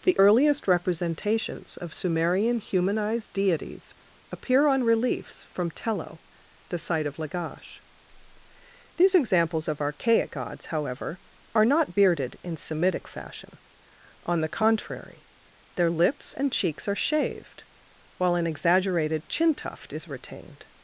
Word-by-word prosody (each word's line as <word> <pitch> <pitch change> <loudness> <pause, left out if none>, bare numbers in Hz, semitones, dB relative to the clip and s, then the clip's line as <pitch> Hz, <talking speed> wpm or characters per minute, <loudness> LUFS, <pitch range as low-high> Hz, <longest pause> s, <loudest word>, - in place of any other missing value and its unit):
The 365 - +3
earliest 245 +6 +5
representations 180 +4 -1
of 170 -2 -8
Sumerian 185 +7 +1
humanized 210 +4 -1
deities 195 -5 -2 0.4
appear 270 +3 +2
on 270 -3 +3
reliefs 230 +2 0
from 175 -2 -3
Tello, 165 -5 -5 0.5
the 175 - -3
site 160 -2 0
of 145 - -6
Lagash. 160 +2 -7 1.1
These 375 +2 +5
examples 170 - +2
of 150 -1 -3
archaic 150 +11 +1
gods, - - -7
however, 150 +2 -4 0.4
are 215 -1 +6
not 290 0 +2
bearded 175 -10 +2
in 170 -2 -5
Semitic 160 +5 0
fashion. - - -11 0.7
On 175 -2 0
the 160 - -1
contrary, 220 +4 -1 0.5
their 170 -2 +3
lips 170 - +1
and 275 0 0
cheeks 180 -4 -1
are 200 - +1
shaved, 305 0 -2 0.5
while 180 -1 +2
an 170 -1 0
exaggerated 165 -1 +1
chin 325 -2 +2
tuft - - -10
is - - -6
retained. - - -12
180 Hz, 125 wpm, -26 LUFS, 165-225 Hz, 1.1 s, are